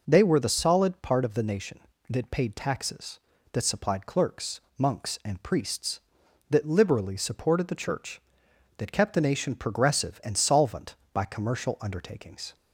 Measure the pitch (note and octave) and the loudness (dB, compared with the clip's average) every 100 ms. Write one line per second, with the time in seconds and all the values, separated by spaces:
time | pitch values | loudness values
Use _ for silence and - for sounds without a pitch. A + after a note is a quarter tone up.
0 | - F#3+ G#3 D#3 B2 - E3 F3+ F#3+ F3+ | 6 6 8 4 2 0 2 4 2 -2
1 | - B2+ B2+ G#2+ G#2+ G2+ - - _ _ | 0 0 2 -2 -2 -4 -8 -16 _ _
2 | - B2 - - A#2+ - C#3 C3 - - | -4 -4 -2 -2 -2 -2 -4 -2 -4 -10
3 | - - _ _ _ A#2+ - - - G2 | -16 -18 _ _ _ -4 -4 -4 -4 -4
4 | - F3+ D#3+ - - - _ - C#3 A#2 | -2 0 0 -2 -12 -12 _ -2 -2 -2
5 | - - G2+ F#2 - E3+ G2+ - - - | -8 -8 -8 -8 -4 -4 -4 -8 -8 -10
6 | _ _ _ _ _ C#3+ D3+ E3+ G#3 B2 | _ _ _ _ _ 0 2 2 4 2
7 | G2 F#2+ - A2+ D#3+ E3+ F3+ F3 - E2 | 0 -6 -6 -4 0 0 0 -6 -6 -6
8 | - - _ _ _ _ _ - G#2 - | -8 -18 _ _ _ _ _ -12 -4 0
9 | G#3 F3+ D3 C#3 - A#2+ A#2+ G#2 C3+ C#3 | 2 2 2 0 -2 -4 -4 2 2 2
10 | - - A2 G2+ - C#3+ C3+ - - - | -4 -8 -6 -2 4 4 4 -2 -14 -20
11 | _ F#2+ G2+ - G#2+ B2 - - G#2 F#2 | _ -4 -4 -4 -4 -2 -4 -4 -6 -8
12 | - - - F#2+ - _ _ | -10 -16 -16 -14 -16 _ _